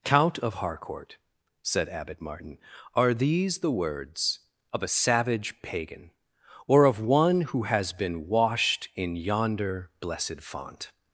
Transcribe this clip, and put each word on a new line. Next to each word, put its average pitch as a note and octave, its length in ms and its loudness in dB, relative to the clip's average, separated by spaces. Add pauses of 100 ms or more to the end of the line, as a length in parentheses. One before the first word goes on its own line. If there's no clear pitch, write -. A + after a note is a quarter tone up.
"Count D#3 360 4
of A2 160 -2
Harcourt," D#2+ 600 -8 (440)
said E2+ 260 0
Abbot E2 320 -8
Martin, D#2 380 -10 (380)
"are B2 180 4
these E3+ 440 0
the E3 120 -2
words D#2 720 -4 (320)
of F#2+ 100 -4
a F#2+ 60 -4
savage A#2 720 0
Pagan, F2 500 -10 (560)
or C#3+ 180 8
of A2 160 4
one D#3 400 4
who C3 220 -2
has G2+ 280 0
been E2+ 340 -4
washed A2 720 2
in F2 220 -4
yonder G2 840 -2
blessed E2 400 -6
font? - 540 -12 (200)